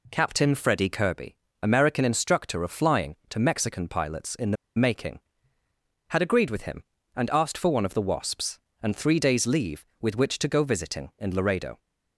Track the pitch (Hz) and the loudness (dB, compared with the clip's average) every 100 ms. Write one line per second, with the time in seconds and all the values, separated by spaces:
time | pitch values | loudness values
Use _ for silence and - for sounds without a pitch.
0 | - - 156 - 143 143 - 101 95 - | -6 -2 0 2 2 4 2 2 2 2
1 | 101 82 67 _ _ _ 107 123 151 - | 0 0 -10 _ _ _ 2 4 4 4
2 | 127 113 - 175 - 85 85 - 160 131 | 0 0 0 0 0 -4 -4 0 2 2
3 | 73 - _ 107 131 - - - 87 90 | 0 -10 _ 0 0 0 -4 -4 -4 -2
4 | 76 78 - - 113 104 _ 113 127 107 | -4 -6 -8 -6 -2 -4 _ 0 0 0
5 | 78 - _ _ _ _ _ _ _ _ | -8 -12 _ _ _ _ _ _ _ _
6 | _ 165 175 240 175 107 - - _ _ | _ -2 4 4 2 -2 -6 -10 _ _
7 | _ - 120 151 156 - 180 135 95 - | _ -4 0 2 0 0 0 2 0 0
8 | 95 87 - - - - _ _ 110 101 | 0 -2 -4 -6 -8 -8 _ _ -4 -2
9 | 151 165 143 123 117 151 95 73 _ _ | 2 2 4 2 2 0 -2 -6 _ _
10 | 113 107 135 - 147 147 143 101 82 - | -4 0 -2 0 0 0 2 -2 -2 -8
11 | 67 _ 104 90 98 92 65 57 _ _ | -10 _ -2 0 0 0 -4 -14 _ _
12 | _ | _